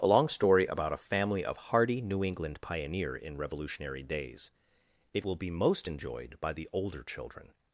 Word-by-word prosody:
A - - +7
long 150 +2 +8
story 95 -7 +7
about - - -1
a - - -2
family 100 -1 +1
of - - -3
hardy 115 +2 +4
New 100 -4 -1
England 85 -5 -3
pioneer 90 +2 -3
in 75 - -10
Revolutionary 75 -2 -6
days. 65 - -4 0.6
It 100 0 -1
will 95 -3 -2
be 90 +2 -5
most 85 0 +2
enjoyed 65 -5 -7
by 80 - -1
the 80 +1 -8
older 95 -6 -3
children. - - -11
90 Hz, 180 wpm, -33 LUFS, 75-100 Hz, 0.6 s, long